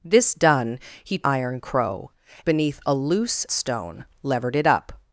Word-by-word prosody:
This 235 +7 +5
done 130 -7 +3 0.2
he 190 - -4
iron 130 -2 -1
crow, - - -3 0.3
beneath 155 -3 0
a 145 - +2
loose 175 - 0
stone - - -3 0.2
levered 125 -1 -2
it 150 +2 +1
up. - - +2
145 Hz, 140 wpm, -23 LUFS, 130-170 Hz, 0.3 s, This